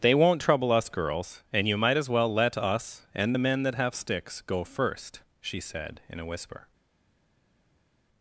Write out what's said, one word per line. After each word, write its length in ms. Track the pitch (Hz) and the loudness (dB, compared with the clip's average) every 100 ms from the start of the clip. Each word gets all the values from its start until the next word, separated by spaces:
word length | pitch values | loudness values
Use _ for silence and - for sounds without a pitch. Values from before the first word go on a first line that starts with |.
"They 140 | 120 | 6
won't 260 | 139 170 165 | 6 6 4
trouble 300 | - 143 123 | 2 2 4
us 180 | 113 - | 2 2
girls, 540 | - 78 78 - - _ | -2 -2 -2 -6 -14 _
and 140 | 107 104 | 0 0
you 100 | 104 | 2
might 180 | 117 | 2
as 140 | 143 131 | 2 2
well 220 | 117 117 | 2 2
let 240 | 104 120 110 | 2 2 0
us 480 | 104 110 - - _ | -2 -2 -4 -18 _
and 220 | - 107 | -2 0
the 60 | 127 | 0
men 240 | 131 135 | 0 0
that 120 | 135 | -2
have 200 | 131 123 | -2 -4
sticks 460 | - - 92 - - | -4 -4 -4 -6 -16
go 220 | - 92 | -4 -4
first," 600 | 85 - 120 - - - _ _ | -4 -2 -4 -4 -16 -20 _ _
she 180 | - 95 | -10 -10
said 420 | - 80 78 78 - | -8 -10 -10 -14 -14
in 120 | 85 | -12
a 60 | |
whisper. 420 | 82 85 - - - _ _ _ _ _ _ _ _ _ _ _ _ _ _ _ | -8 -10 -10 -16 -18 _ _ _ _ _ _ _ _ _ _ _ _ _ _ _